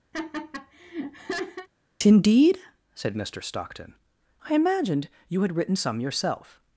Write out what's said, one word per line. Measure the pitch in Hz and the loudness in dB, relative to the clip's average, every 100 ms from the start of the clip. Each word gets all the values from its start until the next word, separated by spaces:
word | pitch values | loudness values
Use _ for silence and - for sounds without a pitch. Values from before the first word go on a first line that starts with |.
| _ 311 320 302 311 - - _ 359 339 277 - - 349 370 - 370 _ _ _ | _ -12 -10 -12 -12 -16 -18 _ -14 -10 -10 -12 -10 -8 -8 -12 -20 _ _ _
'Indeed?' | 208 208 208 233 311 381 - _ _ - | 6 6 8 6 6 2 -8 _ _ -8
said | 117 104 | -6 -6
Mister | 98 95 | -8 -10
Stockton; | - 101 87 - 85 _ _ _ _ _ - | -10 -10 -10 -14 -20 _ _ _ _ _ -2
'I | |
imagined | 302 339 381 254 143 147 _ _ | 2 2 0 0 -2 -4 _ _
you | 180 | -2
had | 196 165 | -2 -2
written | 165 | -2
some | 190 131 113 | -2 -2 -4
yourself.' | 135 - 180 123 - _ _ | -6 -4 -4 -4 -10 _ _